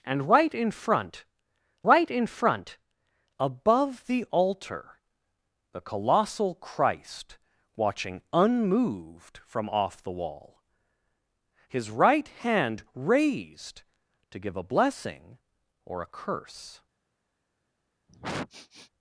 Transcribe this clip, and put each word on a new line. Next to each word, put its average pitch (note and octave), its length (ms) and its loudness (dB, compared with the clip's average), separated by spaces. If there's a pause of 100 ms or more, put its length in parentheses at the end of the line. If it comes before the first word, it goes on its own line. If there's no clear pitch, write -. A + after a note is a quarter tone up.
And C#3 240 -2
right D4 260 6
in A3+ 180 -2
front A#2 540 -2 (600)
right D#4 240 6
in A#3+ 160 -2
front, B2+ 520 -2 (600)
above A3+ 680 2
the B3 200 0
altar, F#3 760 -2 (720)
the - 100 -10
colossal F3 760 0
Christ - 800 -4 (380)
watching G2 460 -4 (100)
unmoved F3+ 1120 0
from G#2+ 260 -6
off G2+ 320 -2
the G2 100 -8
wall, E2 500 -10 (1040)
His A2+ 220 -6
right G3+ 380 4
hand D3+ 560 -2 (100)
raised C#3 880 -2 (480)
to G2+ 100 -12
give F#2 160 -8
a F#2 80 -6
blessing A#2 760 -2 (480)
or F2+ 160 -8
a E2+ 60 -8
curse? - 720 -12 (2250)